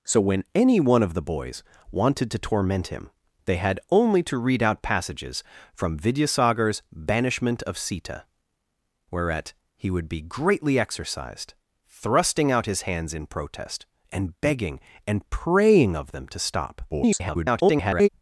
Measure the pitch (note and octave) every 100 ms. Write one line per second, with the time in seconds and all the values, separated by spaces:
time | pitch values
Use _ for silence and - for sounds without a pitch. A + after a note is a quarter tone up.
0 | - A2+ G2 G2 - F#3 B3+ A3+ C3 A#2+
1 | G2 E2+ D2+ D2+ B1+ - _ - - F2+
2 | A#2+ C#3 A#2 A2 - G#2+ F#2+ F#2+ F2+ -
3 | - _ _ _ - F2 G2 F#2+ _ F#3+
4 | A#3 F#3+ E3+ C3 B2 B2+ A2 G2 - G2
5 | - C#2 C2 B1+ - - - - F2+ D#2
6 | G2 C3+ D3 - A#2+ A2+ A2 G#2 _ -
7 | D#2 A2 B2+ - B2 A#2+ - - - F2+
8 | - B1+ - _ _ _ _ _ _ _
9 | _ F2 E2+ D#2 - _ _ _ G2+ F2+
10 | D#2 E2 D#2+ A#2+ E3+ G3+ D3+ C3 A2 -
11 | - - B1 G1+ - _ _ _ _ -
12 | G2+ C#3 F3+ - D3 A#2+ A2 F#2+ - F2
13 | D#2+ D#2 D#2 - C#2+ - - - - _
14 | _ - F#2 - D3 C3+ F#2 C2+ - -
15 | - G#2 - - E3 F#3 G#3+ G#3 A2 D#2
16 | C#2+ C#2 C2+ - - F2+ C#2 - - D2
17 | A#3 G3 F2+ - D#2+ - F#3 D3 G2+ -
18 | G3+ _